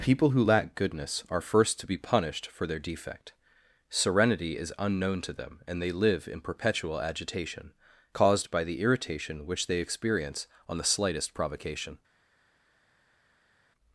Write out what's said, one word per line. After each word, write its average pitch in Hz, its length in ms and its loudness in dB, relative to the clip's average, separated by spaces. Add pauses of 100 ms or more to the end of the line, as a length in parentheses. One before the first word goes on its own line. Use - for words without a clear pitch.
"People 135 300 4
who 127 120 6
lack 104 340 4
goodness 82 540 -4
are 87 120 -2
first - 380 4
to - 60 -12
be 92 120 -2
punished 85 500 -2
for - 180 -6
their 80 140 -4
defect. - 540 -10 (560)
Serenity 95 680 2
is - 200 -8
unknown 95 420 0
to 80 140 -8
them 67 340 -12
and 87 140 -4
they 87 100 -2
live 92 340 2
in 80 140 -10
perpetual 78 640 -4
agitation, - 720 -8 (400)
caused 101 380 4
by 85 120 0
the 82 160 -4
irritation 82 640 0
which 87 220 -4
they 87 140 0
experience 85 680 -2 (220)
on 85 100 -4
the 80 60 -4
slightest 90 500 0
provocation." 76 640 -6 (2000)